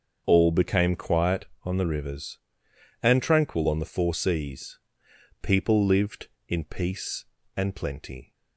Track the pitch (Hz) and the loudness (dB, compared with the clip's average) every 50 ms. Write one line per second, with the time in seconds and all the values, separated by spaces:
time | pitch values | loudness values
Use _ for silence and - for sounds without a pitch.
0 | _ _ _ _ _ - 87 85 82 85 82 87 87 - - 92 87 90 90 - | _ _ _ _ _ 4 6 6 6 6 4 2 0 2 2 2 2 2 0 -2
1 | - - 87 82 85 90 95 - - - - _ _ 92 92 95 92 85 78 73 | -2 0 0 2 2 2 0 -2 -6 -14 -20 _ _ -4 -2 -2 -2 -2 -2 -4
2 | 71 71 71 69 - - - _ _ _ _ _ _ _ _ _ - _ _ _ | -4 -6 -10 -10 -12 -14 -16 _ _ _ _ _ _ _ _ _ -20 _ _ _
3 | - 120 123 131 - - 160 156 151 - - 82 76 78 76 80 78 - - - | 2 2 2 2 2 2 2 2 2 0 -2 0 0 0 0 0 -4 -4 -2 0
4 | 87 87 85 - - 95 85 78 73 71 65 - - - - _ _ _ _ _ | 0 0 0 0 -2 -2 -2 -2 -4 -6 -10 -12 -14 -18 -20 _ _ _ _ _
5 | _ _ - _ _ _ _ _ - - 98 95 - - 110 107 101 98 95 98 | _ _ -20 _ _ _ _ _ 0 0 0 2 2 2 2 2 4 4 2 2
6 | 104 101 - _ - _ _ _ _ _ 87 85 78 _ - - 90 90 95 - | 0 -2 -6 _ -20 _ _ _ _ _ -4 -4 -4 _ -6 -4 -4 -4 -4 -6
7 | - - - - - _ _ _ _ _ _ 95 95 98 - - - 73 69 69 | -10 -12 -12 -12 -14 _ _ _ _ _ _ -4 -4 -4 -4 -4 -6 -6 -6 -8
8 | - - 65 64 62 _ _ _ _ _ _ | -12 -12 -14 -14 -14 _ _ _ _ _ _